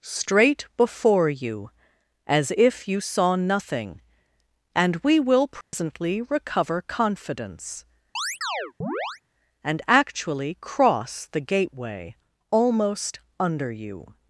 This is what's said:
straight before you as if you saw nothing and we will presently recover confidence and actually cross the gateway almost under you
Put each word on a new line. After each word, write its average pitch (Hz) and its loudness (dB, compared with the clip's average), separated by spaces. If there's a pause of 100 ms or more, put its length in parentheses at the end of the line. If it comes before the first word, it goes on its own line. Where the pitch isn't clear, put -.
straight - 2 (120)
before 208 4
you 113 -6 (580)
as 147 2
if 240 4
you 196 -2
saw 185 0
nothing 180 -4 (760)
and 175 4
we 302 4
will 262 4
presently 170 -6
recover 185 -2
confidence - -4 (1800)
and 156 -2
actually 165 0
cross - 0
the 156 -2
gateway 123 -4 (360)
almost 220 2 (200)
under 151 0
you 104 -12 (140)